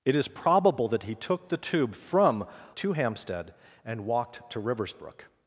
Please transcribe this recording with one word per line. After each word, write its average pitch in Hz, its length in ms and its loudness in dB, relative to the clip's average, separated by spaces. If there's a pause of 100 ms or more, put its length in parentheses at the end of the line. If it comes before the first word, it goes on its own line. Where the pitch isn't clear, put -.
It 135 120 2
is 143 120 0
probable 170 600 2
that 107 160 0
he 110 120 -6
took - 340 -4
the 165 80 0
Tube 143 360 0
from 156 540 2 (280)
To 196 160 -2
Hampstead 104 640 -4 (320)
and 110 200 -8
walked 117 460 -4
to 117 80 -8
Riversbrook. 107 680 -8 (180)